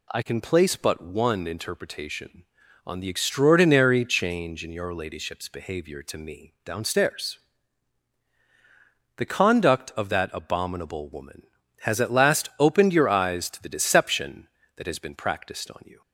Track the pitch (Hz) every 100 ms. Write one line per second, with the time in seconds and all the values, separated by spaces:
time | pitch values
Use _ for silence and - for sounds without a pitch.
0 | _ 113 - 117 - 165 185 - 113 -
1 | 82 98 120 101 85 82 - 87 85 -
2 | 76 - - 92 _ _ _ _ - 90
3 | 95 90 - - 143 170 175 139 131 127
4 | 120 - 90 87 85 82 82 82 87 85
5 | 78 78 - - - 71 - 92 78 71
6 | 69 80 78 73 - _ - 85 110 202
7 | 190 - - - _ _ _ _ _ _
8 | _ _ _ _ _ _ _ _ _ _
9 | _ - 120 - 202 233 175 123 - -
10 | 98 101 92 92 85 87 90 90 80 80
11 | 73 73 69 - _ _ _ _ - 110
12 | 110 127 139 156 - - 151 180 196 170
13 | 123 98 90 90 - - - 78 - 175
14 | - - 69 - - _ _ - 87 78
15 | 73 71 - 80 - - - - - -
16 | _